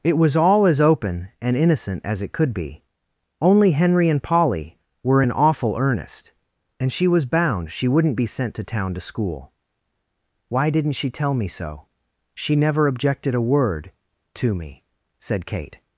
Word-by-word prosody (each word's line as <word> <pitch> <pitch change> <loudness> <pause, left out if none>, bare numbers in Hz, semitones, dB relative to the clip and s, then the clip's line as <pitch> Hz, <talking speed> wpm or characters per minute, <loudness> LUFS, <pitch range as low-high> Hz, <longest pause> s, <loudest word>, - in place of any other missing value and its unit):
It 165 -1 +2
was 160 -2 +3
all 190 +6 +5
as 155 -5 +4
open 100 - +1
and 125 +1 0
innocent 145 - +1
as 105 -1 -4
it 100 - -7
could 160 -6 0
be; 80 -6 -9 0.6
only 195 +3 +6
Henry 175 +2 +3
and 145 -3 +1
Polly 130 - 0 0.2
were 135 +2 +4
in 130 -2 +3
awful 140 -6 +1
earnest 130 - -3 0.5
and 130 -1 -1
she 180 - +1
was 175 -4 +3
bound 125 - -1
she 125 - -2
wouldn't 155 -1 +2
be 120 - 0
sent 120 +1 -4
to 110 - -6
town 95 -5 -5
to 90 - -8
school" 85 - -6 1.0
"Why 135 +6 0
didn't 150 -1 0
she 135 0 -3
tell 140 +1 -2
me 110 -7 -2
so? 75 -4 -9 0.5
She 150 - -1
never 150 0 +2
objected 140 0 -1
a 120 - +1
word, 115 - 0 0.4
to 120 -5 -1
me," 75 -6 -11 0.3
said - - -4
Kate. - - -9
135 Hz, 175 wpm, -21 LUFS, 105-155 Hz, 1.0 s, only